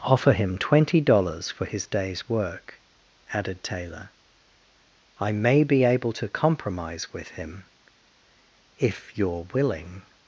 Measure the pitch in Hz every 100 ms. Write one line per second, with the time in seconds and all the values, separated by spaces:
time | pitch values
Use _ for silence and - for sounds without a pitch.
0 | - 131 - 98 98 92 - 151 156 170
1 | 139 107 87 82 - - - 104 - 104
2 | 95 92 - 113 92 92 - - _ _
3 | _ _ - 107 101 92 - 90 87 85
4 | - _ _ _ _ _ _ _ _ _
5 | _ - 104 104 113 143 147 139 123 123
6 | 120 - 110 - 156 156 104 90 82 82
7 | - 95 - - 82 95 - _ _ _
8 | _ _ _ _ _ _ _ _ 120 -
9 | - 107 95 85 85 127 139 82 82 95
10 | - _